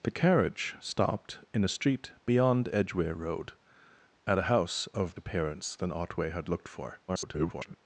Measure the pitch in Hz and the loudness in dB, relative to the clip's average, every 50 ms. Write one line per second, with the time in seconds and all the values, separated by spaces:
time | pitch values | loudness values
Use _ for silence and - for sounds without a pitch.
0 | - - - - - 180 185 143 92 71 - - - - - - - - - - | -4 -4 -2 2 4 6 6 6 4 2 0 -4 -8 -8 -8 -10 -10 -4 0 2
1 | 101 - - - _ - - - - _ - 117 98 92 - - - 139 135 123 | 2 2 0 -4 _ -14 -18 -18 -16 _ 0 0 0 0 0 0 0 0 0 0
2 | - - - _ _ - 120 123 127 127 123 123 123 - - 104 98 - - 92 | -6 -14 -20 _ _ 2 4 4 6 4 4 2 2 2 2 2 2 2 2 0
3 | 82 82 82 82 80 82 82 - - - - _ _ _ _ - - - - _ | 0 0 -2 -4 -4 -4 -4 -4 -6 -10 -12 _ _ _ _ -20 -20 -20 -20 _
4 | _ _ _ _ _ 104 98 90 90 104 120 113 87 87 - - - - - 104 | _ _ _ _ _ 2 2 4 4 4 4 4 4 2 -2 -6 -6 -6 -2 -2
5 | 95 82 - - - - - 90 80 76 76 - - - - - 92 90 78 85 | -2 -2 -4 -10 -10 -4 -2 0 0 0 -2 -6 -10 -10 -6 -4 -4 -4 -2 -4
6 | 85 - - - 80 80 78 87 76 85 85 82 _ - - - 69 60 - - | -4 -4 -4 -4 -4 -2 -4 -6 -4 -4 -4 -4 _ -12 -12 -10 -10 -10 -12 -14
7 | _ - 92 - - - - 76 78 85 82 73 - - - _ _ | _ -4 -4 -4 -4 -6 -2 -2 -2 -2 -2 -8 -12 -12 -16 _ _